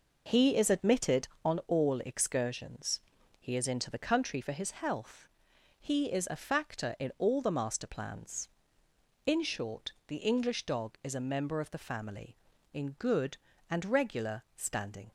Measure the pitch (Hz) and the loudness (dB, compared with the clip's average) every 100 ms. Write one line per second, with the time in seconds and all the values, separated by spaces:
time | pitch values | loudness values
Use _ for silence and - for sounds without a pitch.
0 | _ _ - 233 269 233 214 190 196 240 | _ _ 2 6 6 6 4 4 6 4
1 | - 131 - - 156 165 - 170 147 127 | 6 2 2 -2 0 0 2 4 4 2
2 | - - - 131 123 120 - 120 - - | -2 -4 0 2 0 -2 -10 -8 -4 -4
3 | _ _ _ _ - 123 127 123 - - | _ _ _ _ -4 -2 0 -2 -2 -6
4 | - 240 254 135 131 143 196 - 311 147 | 2 2 2 -4 -4 -4 -6 -4 -2 -2
5 | - - - _ _ _ _ _ - 294 | -6 -20 -20 _ _ _ _ _ -2 0
6 | 285 185 180 - - 285 311 - 127 - | 2 0 -2 -6 0 -2 -2 -6 -6 -2
7 | 131 - 196 269 254 156 110 - - - | -6 0 2 2 2 0 -2 -4 -8 -8
8 | 107 107 110 - - _ _ _ _ _ | -8 -8 -10 -10 -10 _ _ _ _ _
9 | _ _ - 320 311 - 113 110 - - | _ _ 0 0 0 -4 -6 -6 -12 -16
10 | - 147 214 247 240 233 - 127 110 - | -10 -4 0 2 0 -4 -2 -2 -4 -8
11 | 143 131 127 139 143 156 151 135 - 117 | -6 -4 -2 -2 0 -2 -4 -8 -6 -6
12 | 107 101 113 - _ _ _ 147 139 139 | -6 -10 -14 -18 _ _ _ -6 -6 -2
13 | 247 202 135 - _ _ _ 170 185 269 | 2 2 0 -6 _ _ _ -4 2 2
14 | 247 123 110 110 _ - - 110 101 101 | 2 -2 -4 -4 _ -10 -4 -4 -4 -10
15 | 107 | -14